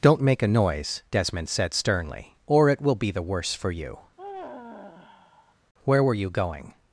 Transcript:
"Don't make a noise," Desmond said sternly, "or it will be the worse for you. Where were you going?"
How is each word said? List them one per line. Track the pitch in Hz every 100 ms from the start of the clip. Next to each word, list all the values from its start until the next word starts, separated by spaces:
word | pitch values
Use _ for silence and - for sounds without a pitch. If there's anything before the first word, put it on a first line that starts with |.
"Don't | 139 156
make | 135 131
a | 107
noise," | 113 95 76 73 - _
Desmond | 104 90 90 80
said | - 87
sternly, | - - 92 78 - - _ -
"or | 147 147
it | 139
will | 143 117
be | 104
the | 92
worse | 85 95 -
for | - 98
you. | 82 69 - - - 392 392 294 247 233 208 196 170 - - _ _ _ _ _ _
Where | - 139
were | 135
you | 107 95
going?" | 98 87 76 - _ _